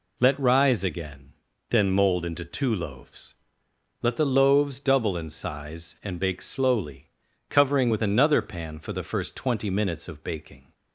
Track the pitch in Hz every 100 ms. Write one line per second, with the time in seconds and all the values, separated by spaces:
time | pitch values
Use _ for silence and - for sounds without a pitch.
0 | _ _ 127 139 131 131 139 110 92 78
1 | 76 69 69 _ _ _ _ 117 98 95
2 | 98 90 85 82 85 - 135 101 78 67
3 | - - - _ _ _ _ _ _ _
4 | 117 117 143 131 135 143 143 131 - 135
5 | 110 87 80 - 90 73 73 82 - -
6 | 101 87 95 90 - - 131 120 76 69
7 | _ _ _ _ _ - 139 139 123 110
8 | 104 104 135 139 - 87 80 78 - 92
9 | 87 107 87 - 127 113 104 98 101 80
10 | - 78 90 80 - 73 67 _ _